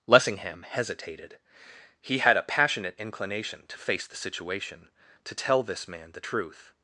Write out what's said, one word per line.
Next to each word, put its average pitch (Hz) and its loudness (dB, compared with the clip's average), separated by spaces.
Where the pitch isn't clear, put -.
Lessingham 95 6
hesitated. 85 -8
He 135 -2
had 120 6
a 85 2
passionate 117 0
inclination 107 -8
to - -12
face - -4
the - -18
situation, 90 -8
to - -12
tell 131 2
this 101 -6
man 82 -14
the 90 -14
truth. - -6